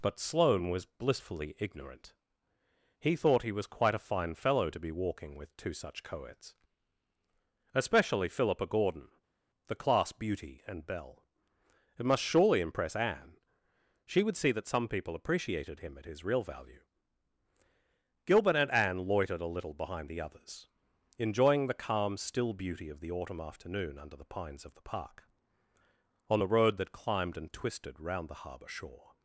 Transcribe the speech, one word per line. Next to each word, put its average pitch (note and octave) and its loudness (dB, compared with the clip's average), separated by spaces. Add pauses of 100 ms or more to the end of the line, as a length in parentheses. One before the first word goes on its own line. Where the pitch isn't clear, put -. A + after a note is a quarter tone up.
But - -2
Sloane D3 4
was F2+ -2
blissfully F2 -4
ignorant; C2+ -10 (840)
he E3 2
thought C#3+ 6
he A#2 -2
was G2+ -2
quite A2 2
a - -6
fine F2 0
fellow B2 2
to - -12
be D#2+ -6
walking E2 -4
with D2 -14
two - -6
such - -10
coeds, - -12 (1200)
especially C3 4
Philippa G2 2
Gordon, F2+ 0 (580)
the A2 -6
class A2+ 2
beauty G2 -6
and E2+ -12
belle. D2+ -10 (760)
It A#2+ -4
must C3+ 4
surely E3 6
impress E2 -4
Anne. E2 -4 (680)
She - 2
would G#3+ 0
see C#3+ 2
that G#2+ -4
some A#2+ 0
people F2+ -4
appreciated E2 -4
him D2 -10
at C2+ -16
his D2+ -12
real A#2 0
value. C2 -14 (1400)
Gilbert G3 6
and C#3+ 4
Anne F#2 2
loitered F#2+ 2
a E2+ -2
little E2+ -4
behind D#2+ -6
the E2 -6
others, - -12 (500)
enjoying B2+ 4
the B2+ -2
calm, G#2 0
still A#2+ -2
beauty F2+ -6
of D2+ -10
the D#2+ -6
autumn F2 -4
afternoon D#2+ -6
under D2 -14
the C#2+ -18
pines D#2 -10
of D2+ -18
the - -20
park, - -10 (1040)
on G#2+ 4
the F#2+ 2
road A2 4
that F#2+ -4
climbed F2+ -2
and D#2 -10
twisted - -8
round E2+ -6
the E2+ -14
harbor C2 -16
shore. - -14 (120)